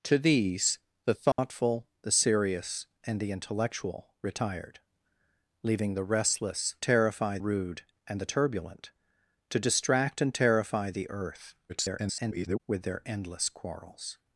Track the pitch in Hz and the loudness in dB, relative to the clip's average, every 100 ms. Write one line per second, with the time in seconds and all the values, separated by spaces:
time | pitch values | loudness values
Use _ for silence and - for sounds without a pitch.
0 | - 143 160 143 98 90 - - _ _ | 4 4 6 6 4 2 0 -2 _ _
1 | - 107 - 131 127 - 120 117 - _ | -2 2 2 2 -2 0 0 0 -4 _
2 | 107 - 123 107 98 90 - - - _ | 0 2 4 4 2 -2 -4 -10 -12 _
3 | - 107 101 95 - 104 117 - 98 92 | -6 -4 -2 -4 -4 -2 -2 -2 -8 -8
4 | _ _ 101 - 110 90 - - _ _ | _ _ -8 -2 -4 -4 -10 -18 _ _
5 | _ _ _ _ _ _ 117 107 104 95 | _ _ _ _ _ _ -2 0 0 -2
6 | 92 110 107 - 101 - - - - 120 | 0 2 2 0 -2 -4 -6 -4 4 6
7 | 110 - 107 98 101 101 90 85 _ _ | 4 2 -2 -2 -2 -2 -2 -8 _ _
8 | - - - 143 143 104 82 - - _ | -10 -6 -2 0 0 -2 -8 -14 -20 _
9 | _ _ _ _ _ 120 117 - - 131 | _ _ _ _ _ 0 2 2 2 2
10 | 135 - 139 - 123 113 104 110 101 95 | 2 0 0 4 4 6 2 -2 -2 -4
11 | - 101 90 - - _ - - 98 95 | -6 -4 -6 -8 -20 _ -10 -4 -4 -2
12 | 101 - 113 87 92 98 - 98 92 92 | -4 -2 -4 -4 -2 -4 -2 -4 -2 -6
13 | - 104 90 87 - - 90 82 87 - | -6 -6 -6 -4 -6 -6 -10 -10 -14 -16
14 | - - _ | -16 -16 _